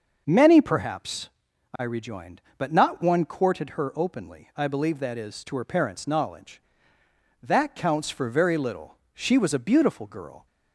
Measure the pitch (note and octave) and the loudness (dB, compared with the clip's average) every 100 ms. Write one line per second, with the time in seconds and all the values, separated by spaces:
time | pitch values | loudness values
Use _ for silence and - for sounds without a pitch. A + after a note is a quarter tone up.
0 | _ _ - F#3+ D#4 E4 - D3 A#2+ F#2+ | _ _ 2 6 10 8 6 -4 -4 -10
1 | - - - _ _ _ _ - A#2+ A#2 | -12 -12 -14 _ _ _ _ -8 -6 -6
2 | A2+ G2 E2+ E2+ _ _ C3 E3 C#4 - | -8 -12 -14 -20 _ _ -2 2 2 2
3 | F3 F3 D#3 - F#3 F3+ C#3+ - C3+ D3 | 0 2 -2 0 0 0 -8 -6 -6 -4
4 | F3+ - E2+ E2 D#2 - D3 C#3 D#3+ D3 | -6 -6 -14 -18 -18 -6 -4 -2 -2 -2
5 | C3 A#2 G#2 - - C3+ A2+ F3 B2+ F#2 | -6 -8 -10 -14 -10 -8 -4 -2 -2 -4
6 | - D3+ A#2 E2+ - - _ _ _ _ | -4 -4 -4 -10 -20 -20 _ _ _ _
7 | _ _ _ _ A#2+ G3+ D4+ - F3 D3+ | _ _ _ _ 0 0 0 -2 -2 -2
8 | D3+ - B2 B2+ F3+ D#3+ B2+ F2+ D2+ _ | -4 -6 -2 0 2 0 -2 -8 -14 _
9 | _ - - B3+ F3 C#3 A#2+ D4 C4+ - | _ -12 0 2 2 -2 2 4 4 0
10 | G#2 G#2 D2+ C#2+ _ _ _ | -14 -14 -16 -20 _ _ _